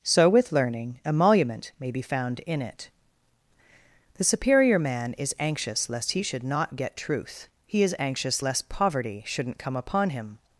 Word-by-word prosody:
So 170 Hz, -1 st, +7 dB
with 245 Hz, +3 st, +5 dB
learning; 125 Hz, -3 st, -1 dB
emolument 155 Hz, -, +3 dB
may 130 Hz, -1 st, -6 dB
be 130 Hz, +1 st, -5 dB
found 125 Hz, -2 st, -4 dB
in 160 Hz, -3 st, -4 dB
it. 115 Hz, -5 st, -11 dB, 1.3 s
The -, -, -3 dB
superior 245 Hz, +2 st, +5 dB
man 120 Hz, -5 st, -3 dB
is 140 Hz, -1 st, -2 dB
anxious 145 Hz, -8 st, -2 dB
lest 120 Hz, -1 st, -2 dB
he 190 Hz, -, -2 dB
should 130 Hz, -10 st, -4 dB
not 145 Hz, +5 st, -2 dB
get -, -, -6 dB
truth; 465 Hz, 0 st, -6 dB, 0.2 s
he 210 Hz, -1 st, +1 dB
is 185 Hz, -2 st, +1 dB
anxious 130 Hz, -1 st, -1 dB
lest 135 Hz, -1 st, -2 dB
poverty 125 Hz, -, -2 dB
shouldn't 125 Hz, -1 st, -5 dB
come 135 Hz, -1 st, -6 dB
upon 195 Hz, +10 st, -1 dB
him.' 110 Hz, -6 st, -10 dB
135 Hz, 165 wpm, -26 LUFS, 125-185 Hz, 1.3 s, So